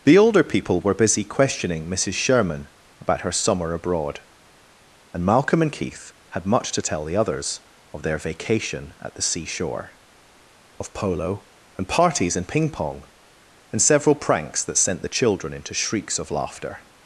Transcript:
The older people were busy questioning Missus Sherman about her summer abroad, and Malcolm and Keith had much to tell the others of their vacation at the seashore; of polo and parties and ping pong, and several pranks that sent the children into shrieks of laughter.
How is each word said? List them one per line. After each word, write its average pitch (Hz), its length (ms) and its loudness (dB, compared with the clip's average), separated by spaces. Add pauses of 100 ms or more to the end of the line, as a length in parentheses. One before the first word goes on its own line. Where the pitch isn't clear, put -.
The 151 140 10
older 208 260 8
people 92 380 2
were 98 140 2
busy 107 280 2
questioning 87 640 0
Missus 92 280 -4
Sherman 85 540 2 (300)
about 78 220 0
her 90 100 -2
summer 87 400 0
abroad, 82 500 -2 (920)
and 87 100 -4
Malcolm 131 380 4
and 156 100 2
Keith - 420 -10 (160)
had 87 140 -8
much 101 280 0
to - 100 -2
tell 76 240 -4
the 80 100 -4
others 87 460 -2 (320)
of 76 80 -12
their 78 160 -2
vacation 78 840 -4
at - 140 -12
the - 80 -10
seashore; - 760 -6 (800)
of - 160 -10
polo 90 500 -4 (320)
and 95 100 -4
parties 165 480 2
and 87 120 -4
ping 156 240 -2
pong, 71 340 -8 (680)
and 113 80 -4
several 147 360 4
pranks 92 480 -2
that - 140 -2
sent - 260 0
the - 120 -6
children 92 380 0
into 71 220 -10
shrieks - 420 -4
of 82 140 -6
laughter. 69 480 -6 (260)